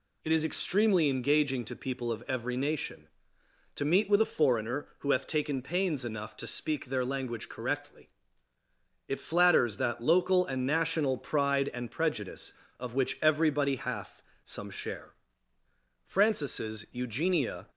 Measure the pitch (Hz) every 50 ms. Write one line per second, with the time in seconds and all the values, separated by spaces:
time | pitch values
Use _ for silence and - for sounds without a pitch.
0 | _ _ _ _ _ 156 160 156 151 156 - - - - - 202 220 220 196 175
1 | 156 143 135 131 120 139 151 156 151 131 135 123 113 - 120 - - 131 127 -
2 | 123 117 113 107 123 - 131 120 113 123 123 127 135 147 160 147 - - - 80
3 | 76 _ _ _ _ _ _ _ _ _ _ _ _ _ _ - 143 147 170 202
4 | 214 202 208 196 220 - - - 156 135 120 113 107 110 123 147 - - - _
5 | - 139 135 127 - - - 156 147 - 139 131 123 - 170 185 196 185 156 131
6 | - 113 110 107 107 - - - 131 - - - - 160 156 143 - 127 131 131
7 | 127 123 135 135 131 117 120 110 - - - - 113 123 147 - - - - -
8 | 139 _ _ _ _ _ _ _ _ _ _ _ _ _ _ _ _ _ _ _
9 | _ - 135 135 - - 165 175 175 180 165 147 123 113 101 104 131 120 113 -
10 | 117 143 170 185 180 - 190 180 180 139 131 131 127 135 147 165 165 - - 165
11 | 147 135 131 120 - - - 147 139 139 139 139 139 139 - 123 120 113 - -
12 | 160 160 - - 101 92 82 - - - - - - _ _ - 127 120 117 135
13 | 160 - - - 156 156 147 139 165 156 139 151 143 143 135 120 - 127 120 104
14 | 95 - - - _ _ _ _ _ - - - 104 101 - - - 110 98 78
15 | 76 - _ _ _ _ _ _ _ _ _ _ _ _ _ _ _ _ _ _
16 | _ _ - 185 208 226 208 - 151 131 - - 113 110 110 107 - _ - 123
17 | 127 120 107 123 160 185 185 165 127 104 92 87 - - _